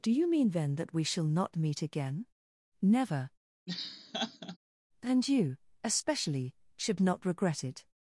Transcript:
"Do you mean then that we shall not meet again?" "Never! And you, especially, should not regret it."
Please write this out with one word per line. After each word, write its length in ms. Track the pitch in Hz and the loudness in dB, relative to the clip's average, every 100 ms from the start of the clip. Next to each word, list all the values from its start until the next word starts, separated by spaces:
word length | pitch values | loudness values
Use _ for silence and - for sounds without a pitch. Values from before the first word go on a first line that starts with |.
"Do 100 | 220 | 2
you 160 | 254 349 | 2 4
mean 220 | 330 240 | 4 2
then 260 | 170 147 | 2 0
that 180 | 143 170 | -2 -2
we 100 | 160 | -2
shall 220 | 156 - | 0 0
not 300 | 156 160 190 | 2 2 0
meet 260 | 165 156 143 | 0 -2 -2
again?" 440 | 151 156 135 147 240 _ _ _ _ _ | -4 -4 -4 -6 -8 _ _ _ _ _
"Never! 480 | 190 240 254 147 131 _ _ _ - 175 - - - - 220 - 190 175 _ _ _ _ | 4 4 2 -2 -4 _ _ _ -12 -10 -10 -14 -14 -6 -6 -8 -16 -16 _ _ _ _
And 240 | 240 254 247 | 0 0 4
you, 300 | 277 151 131 - - | 2 2 -2 -14 -8
especially, 720 | 220 - - 294 - 139 127 _ - - | -2 -2 0 -2 -2 -4 -4 _ -20 -6
should 240 | - 190 | -4 2
not 240 | 185 180 | 2 2
regret 380 | 185 170 185 151 | -2 0 0 0
it." 240 | 131 - _ _ | -6 -10 _ _